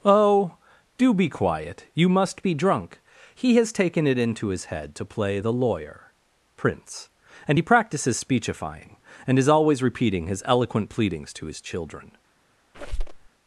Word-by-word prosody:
"Oh! 200 -3 +5 0.4
do 255 -1 +5
be 190 -5 +2
quiet! 85 -5 -4
You 170 +4 +4
must 190 0 +1
be 190 - 0
drunk! 185 +5 -1 0.3
He 250 -2 +3
has 230 -2 +4
taken 170 -7 0
it 130 -2 +2
into 115 -2 -2
his 95 -3 -5
head 75 -1 -10
to - - -9
play 100 -2 -3
the 115 +3 -2
lawyer, 125 0 -4 0.4
prince, - - -5 0.4
and 150 +1 +2
he 170 - +3
practices 160 - +2
speechifying, 125 -4 -5 0.3
and 130 0 +3
is 135 +2 +4
always 155 -3 +5
repeating 110 -8 -1
his 95 -1 -5
eloquent 120 -5 +1
pleadings 85 - -4
to - - -12
his - - -11
children. - - -11
135 Hz, 150 wpm, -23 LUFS, -, 0.4 s, Oh